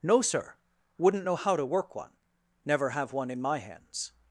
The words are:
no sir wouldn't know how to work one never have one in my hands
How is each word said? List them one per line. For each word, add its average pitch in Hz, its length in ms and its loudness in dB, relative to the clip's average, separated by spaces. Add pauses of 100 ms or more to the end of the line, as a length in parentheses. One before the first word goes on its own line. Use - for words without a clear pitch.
no 214 180 6
sir - 340 -2 (420)
wouldn't 190 280 4
know 180 120 0
how 190 200 2
to 143 100 0
work 180 300 -2
one - 180 -10 (520)
never 139 260 2
have 131 220 -4
one 131 180 -4
in 127 100 -6
my 139 180 0
hands - 540 -12 (180)